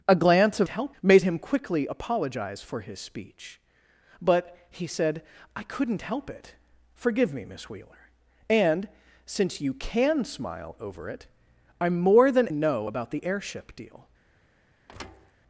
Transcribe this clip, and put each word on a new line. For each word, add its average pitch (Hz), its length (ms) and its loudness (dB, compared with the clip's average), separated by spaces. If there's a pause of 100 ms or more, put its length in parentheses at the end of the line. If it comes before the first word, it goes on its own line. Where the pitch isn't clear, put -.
A 190 80 6
glance 180 440 4
of 190 100 2
help 254 340 -8
made 190 200 8
him 170 160 -2
quickly 175 480 -2
apologize 123 760 -6
for 117 200 -8
his 95 180 -14
speech. - 600 -16 (600)
"But," 175 360 2 (140)
he 180 160 -10
said, 156 380 -4 (320)
"I - 80 -12
couldn't 233 380 -6
help 247 280 -8
it. - 260 -18 (380)
Forgive 208 400 -2
me, 113 120 -10
Miss - 240 -16
Wheeler, - 400 -18 (380)
and, 196 400 2 (380)
since - 360 -4
you 135 120 -4
can 262 500 0
smile 85 560 -10
over 92 300 -10
it, - 160 -14 (540)
I'm 175 200 0
more 220 300 8
than 240 200 2
know 147 380 0
about 117 240 -6
the 151 140 -6
airship 185 520 -8
deal." - 320 -20 (1400)